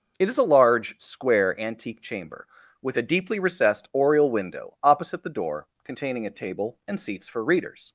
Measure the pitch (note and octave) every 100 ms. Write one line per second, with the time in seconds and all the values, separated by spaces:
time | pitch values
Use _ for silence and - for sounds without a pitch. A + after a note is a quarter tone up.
0 | _ _ F#3+ B3+ A3+ C#3 A#2+ A#2 G#2+ -
1 | - - B2+ G#2+ F#2+ - A2 A2+ A#2+ A2
2 | - G#2 D#2+ - - _ _ _ C3 A#2+
3 | A#2 F3+ F#3 G#3+ - - G#2+ G#2+ - C3+
4 | C#3 D3+ D3 A2 F#2 C#2+ G1+ _ C#3+ D3
5 | E3 E3+ E3+ B2 E2 D2+ _ _ - B2+
6 | C#3 B2 G#2+ - G#2 F#2+ G#2+ _ - G3+
7 | - F#2+ - A#2 A2+ F3 - - -